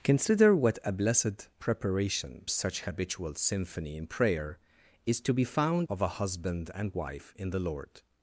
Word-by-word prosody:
Consider 210 Hz, +9 st, +7 dB
what 120 Hz, -10 st, +3 dB
a 105 Hz, -, -1 dB
blessed 105 Hz, +1 st, +2 dB
preparation 100 Hz, -3 st, -2 dB
such -, -, 0 dB
habitual 90 Hz, -4 st, -5 dB
symphony 90 Hz, -6 st, -2 dB
in 80 Hz, +1 st, -9 dB
prayer 75 Hz, -1 st, 0 dB, 0.5 s
is 115 Hz, 0 st, +1 dB
to 135 Hz, -, +1 dB
be 125 Hz, 0 st, +2 dB
found 160 Hz, +7 st, +1 dB
of 100 Hz, 0 st, -5 dB
a 95 Hz, -, -1 dB
husband 90 Hz, -3 st, -4 dB
and 100 Hz, 0 st, -5 dB
wife 75 Hz, -6 st, -8 dB
in 95 Hz, -2 st, -6 dB
the 95 Hz, -, -1 dB
Lord! 80 Hz, -6 st, -7 dB
95 Hz, 160 wpm, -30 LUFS, 90-115 Hz, 0.5 s, Consider